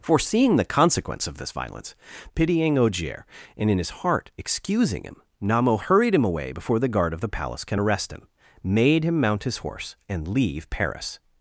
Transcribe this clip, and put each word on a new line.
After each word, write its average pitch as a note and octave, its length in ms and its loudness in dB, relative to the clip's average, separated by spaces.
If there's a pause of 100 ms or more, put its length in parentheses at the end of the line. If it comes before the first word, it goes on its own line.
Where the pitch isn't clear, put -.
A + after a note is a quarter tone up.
Foreseeing G#3+ 540 2
the G2+ 100 4
consequence - 600 0
of C#2+ 100 -10
this C2 140 -10
violence, - 440 -12 (380)
pitying D#3+ 440 2
Ogier, F2+ 480 0 (300)
and G#2+ 140 0
in G2+ 80 4
his F2 120 -2 (120)
heart F3 360 -2
excusing - 680 -2
him, - 180 -16 (200)
Namo A2+ 380 2
hurried G#3 360 4
him C#3 100 4
away D#2 260 -2
before A2+ 300 -2
the C3 80 0
guard F#2 260 0
of E2 80 -6
the A2+ 80 -4
palace B1 360 -8
can G#2+ 160 -2
arrest G#2 340 0
him, - 140 -16 (360)
made B2+ 420 4
him E3+ 160 0
mount G#2+ 240 0
his A#2+ 140 -4
horse, - 360 -12 (140)
and E2+ 200 -4
leave F#2+ 420 -2
Paris. - 480 -4 (220)